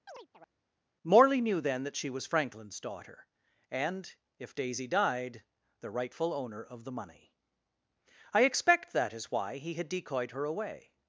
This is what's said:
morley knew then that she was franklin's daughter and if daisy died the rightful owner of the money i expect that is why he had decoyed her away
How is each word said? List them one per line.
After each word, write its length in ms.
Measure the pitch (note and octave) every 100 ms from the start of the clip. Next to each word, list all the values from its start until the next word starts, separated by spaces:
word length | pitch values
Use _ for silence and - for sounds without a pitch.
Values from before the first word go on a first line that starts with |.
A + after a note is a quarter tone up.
| - C5 F4 F#3 E3 _ _ _ _ _
morley 380 | D#3+ G#3 C4+ C4+
knew 200 | A3+ F3+
then 240 | C#3 B2+
that 120 | C#3 -
she 140 | C#3+
was 160 | C3 -
franklin's 540 | E3 C3 A2 G#2+ -
daughter 460 | A#2 F#2+ - - - _ _ _ _
and 460 | C3 D3 F#3 F3 - _ _
if 180 | - -
daisy 300 | B2+ B2 B2+
died 580 | F3+ F#3+ B2+ B2+ A#2 _ _ _ _
the 100 | A2+
rightful 440 | A2+ B2+ - E3
owner 280 | D3 B2 G#2+
of 220 | G#2+ A#2+
the 80 | A#2
money 400 | B2 F#2 D#2+ _ _ _ _ _ _ _ _ _ - -
i 100 | G#3+
expect 480 | C4 C4+ - E4+ -
that 220 | D#3 A2+
is 180 | A2+ -
why 260 | A#2+ G2 C3
he 160 | D#3
had 140 | D#3+ D#3
decoyed 440 | F#3 D#3+ C3+ B2
her 120 | B2+
away 480 | D3 E3+ G3+ D2+ - _